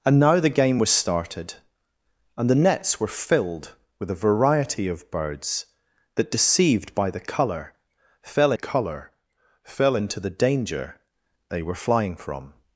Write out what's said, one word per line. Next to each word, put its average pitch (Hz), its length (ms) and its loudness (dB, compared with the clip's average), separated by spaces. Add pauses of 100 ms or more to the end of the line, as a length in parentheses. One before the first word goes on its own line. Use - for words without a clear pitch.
And 139 160 6
now 151 200 6
the 160 100 2
game 131 320 2
was 110 120 2
started, 85 640 -2 (800)
and 120 120 0
the 127 60 4
nets 160 460 0
were 107 140 -4
filled 90 600 -2 (240)
with 92 100 -6
a 92 180 -2
variety 127 600 2
of 85 240 -6
birds 76 540 -6 (500)
that - 160 0
deceived 127 640 2
by 98 160 0
the 92 80 -10
colour 90 540 -4 (500)
fell 143 300 2
colour 98 580 -4 (540)
fell 135 320 0
into 104 240 -4
the 95 100 -4
danger 104 680 -2 (500)
they 85 140 -4
were 87 180 -6
flying 107 340 0
from. 67 380 -10 (220)